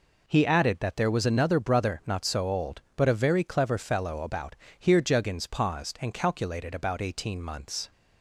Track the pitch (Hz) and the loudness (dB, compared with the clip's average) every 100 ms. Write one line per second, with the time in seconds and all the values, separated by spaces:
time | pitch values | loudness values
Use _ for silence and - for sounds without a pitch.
0 | _ _ _ 151 151 165 135 92 98 - | _ _ _ 4 6 4 4 0 -4 0
1 | 110 110 113 117 156 165 120 123 117 82 | 2 2 2 2 2 2 4 2 2 -4
2 | - 95 - 104 92 95 76 - _ - | -4 -4 -2 -2 -2 -2 -4 -10 _ 0
3 | 135 113 123 180 - - 127 113 - 101 | 2 4 2 2 0 0 0 -2 0 -2
4 | 92 78 82 90 69 - - - - 180 | -2 -6 -6 -8 -8 -16 -20 -2 4 4
5 | 139 127 104 90 - - 104 76 - - | 4 2 2 -6 -8 -2 -2 -2 -10 -8
6 | 123 - 107 - 92 85 82 90 95 90 | -8 -2 -2 -2 -6 -4 -8 -4 -4 -2
7 | 98 - 117 92 82 76 69 - - _ | -4 -4 -6 -6 -8 -10 -8 -10 -10 _
8 | _ _ | _ _